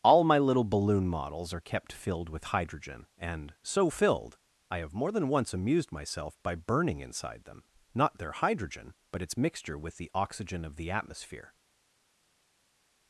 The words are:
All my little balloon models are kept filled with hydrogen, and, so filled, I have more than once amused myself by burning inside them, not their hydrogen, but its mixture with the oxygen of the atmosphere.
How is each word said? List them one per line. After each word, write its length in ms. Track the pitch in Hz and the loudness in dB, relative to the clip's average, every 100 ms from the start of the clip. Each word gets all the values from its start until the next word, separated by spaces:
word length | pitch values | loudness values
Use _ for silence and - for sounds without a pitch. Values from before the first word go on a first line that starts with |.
All 200 | 117 160 | 10 8
my 160 | 160 147 | 8 6
little 240 | 139 127 | 6 4
balloon 440 | 110 104 101 101 92 | 4 4 6 4 4
models 460 | 82 71 76 85 | 0 -4 -6 -6
are 80 | 85 | -8
kept 320 | - 110 - | -4 -6 -6
filled 340 | - - 85 82 | -8 -4 -4 -4
with 180 | 78 | -8
hydrogen, 600 | - 98 82 76 71 62 - _ | -2 -2 -2 -8 -12 -16 -18 _
and, 340 | 85 80 73 - | -8 -6 -10 -14
so 300 | - 196 180 | -4 2 2
filled, 480 | - 208 87 58 - _ _ _ | 4 2 2 -2 -18 _ _ _
I 60 | 87 | -6
have 160 | 80 | -6
more 180 | 92 156 | -2 -2
than 160 | 220 139 | 0 2
once 260 | 143 110 | 2 0
amused 380 | 92 98 170 - | -2 2 2 0
myself 460 | 78 73 - 76 - | -8 -8 -8 -8 -6
by 140 | 90 | -4
burning 460 | 87 87 127 175 73 | -4 -2 0 0 -4
inside 420 | 64 - - 57 | -8 -10 -10 -12
them, 220 | - - _ _ _ | -18 -20 _ _ _
not 240 | 117 151 - | 0 0 0
their 140 | 80 | -10
hydrogen, 640 | - 180 208 82 - 58 - _ | -2 -2 0 -4 -8 -16 -20 _
but 100 | 90 | -8
its 160 | 87 - | -6 -2
mixture 400 | 160 - - 73 | -2 -2 -10 -8
with 200 | 80 - | -8 -10
the 120 | 85 | -6
oxygen 480 | 92 98 - 101 90 | -2 -2 -6 -8 -6
of 140 | 80 76 | -8 -8
the 120 | 82 | -4
atmosphere. 640 | 101 - - - 69 - _ _ _ _ _ _ _ _ _ _ _ _ _ _ _ | -4 -6 -14 -14 -16 -18 _ _ _ _ _ _ _ _ _ _ _ _ _ _ _